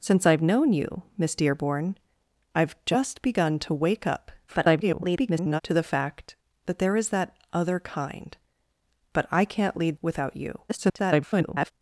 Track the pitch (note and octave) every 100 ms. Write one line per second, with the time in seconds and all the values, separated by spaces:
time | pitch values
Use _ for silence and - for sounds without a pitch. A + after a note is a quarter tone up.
0 | - F#3+ F3 D#3 D#3+ A3+ D4+ E3 - -
1 | - - D#3+ - D3 C#3+ C#3+ C#3+ E3+ G3
2 | _ _ _ _ _ E3 E3 - - B3+
3 | C4+ - B3+ A3+ D#3+ D#3 - D3+ D#3+ G#3+
4 | - - - - _ - E3 D#3+ G3+ D#3+
5 | F3+ F3 B3+ E3 E3+ D3+ - E3 D#3 C#3
6 | C#3 - - - _ _ - F3+ F#3 G#3
7 | G#3+ G3 F3 _ _ E3+ F3 F3+ - -
8 | C#3 - - - _ _ _ _ _ _
9 | _ - - E3+ G3+ - G3 - E3 D3+
10 | E3 D#3+ C#3 - C#3+ - - - F#3+ -
11 | F#3+ E3 D#3 G3 - - D3 _